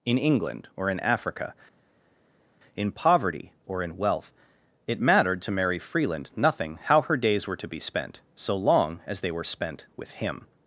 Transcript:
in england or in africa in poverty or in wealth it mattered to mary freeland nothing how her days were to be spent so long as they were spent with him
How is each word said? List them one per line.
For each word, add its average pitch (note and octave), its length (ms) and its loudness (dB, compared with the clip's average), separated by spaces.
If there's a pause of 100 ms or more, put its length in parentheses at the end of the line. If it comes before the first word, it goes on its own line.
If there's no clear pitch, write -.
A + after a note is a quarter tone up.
in A#2+ 140 2
england G2+ 580 0
or F#2+ 140 -2
in F#2+ 120 -2
africa - 520 -2 (1200)
in G#2 140 0
poverty A#2+ 640 2 (120)
or F#2 160 -4
in E2+ 160 -6
wealth F#2+ 340 0 (560)
it A#2 140 -2
mattered A#2+ 420 4
to - 80 -4
mary F#2 280 0
freeland E2+ 560 -4
nothing G#2+ 480 -2
how D3+ 200 6
her D3+ 140 0
days G#2+ 300 2
were F#2+ 100 -4
to - 100 -8
be D#2 120 -8
spent - 420 -6 (140)
so - 200 -2
long F#2+ 520 2
as F#2+ 140 -6
they F2 100 -2
were E2 140 -4
spent - 400 -6 (120)
with - 160 -12
him D#2+ 320 -6 (220)